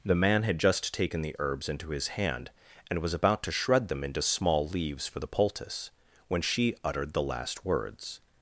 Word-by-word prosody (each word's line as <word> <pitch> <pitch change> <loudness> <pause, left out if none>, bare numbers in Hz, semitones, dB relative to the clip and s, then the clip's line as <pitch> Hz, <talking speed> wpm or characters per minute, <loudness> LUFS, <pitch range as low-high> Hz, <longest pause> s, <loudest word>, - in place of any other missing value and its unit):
The 95 -3 +4
man 100 +4 +5
had 100 -6 +1
just - - +3
taken 85 - -1
the 75 -1 -5
herbs 70 +1 -2
into 80 +1 -6
his 70 -3 -2
hand - - -2 0.4
and 90 - 0
was 85 +1 -2
about 95 +5 +3
to - - -3
shred 130 -3 +4
them 70 -5 -4
into 70 -1 -3
small 75 -4 +3
leaves 75 -5 -3
for - - -8
the - - -6
poultice, 105 0 -1 0.4
when 90 -1 0
she 120 +6 +2
uttered 70 +2 -2
the - - +1
last 65 -3 -4
words. - - -3
85 Hz, 200 wpm, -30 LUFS, 70-100 Hz, 0.4 s, man